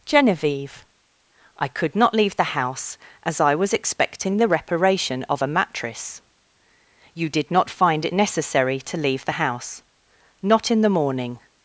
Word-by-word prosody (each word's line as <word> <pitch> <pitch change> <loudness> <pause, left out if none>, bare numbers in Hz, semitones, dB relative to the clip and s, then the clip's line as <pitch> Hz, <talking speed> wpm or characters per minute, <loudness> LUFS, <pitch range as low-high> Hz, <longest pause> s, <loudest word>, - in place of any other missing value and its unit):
Genevieve. 155 - +2 0.7
I - - -2
could 165 +1 -4
not 235 +2 +5
leave 210 -3 +2
the 185 - 0
house 130 -1 -4 0.3
as 165 -2 -3
I 145 0 +5
was 195 +5 -1
expecting 195 +1 -1
the 230 +1 +4
reparation 170 - +1
of 140 - -1
a - - +3
mattress. 140 - -4 0.9
You 165 -1 -3
did 150 0 -2
not 185 +1 +3
find 165 -3 +2
it - - -3
necessary 145 -9 +1
to 175 - -7
leave 135 -3 -2
the - - -1
house. 125 -7 -4 0.6
Not 220 +4 +3
in 225 -2 +3
the 215 - +5
morning. 130 -8 -1
165 Hz, 155 wpm, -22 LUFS, 140-195 Hz, 0.9 s, not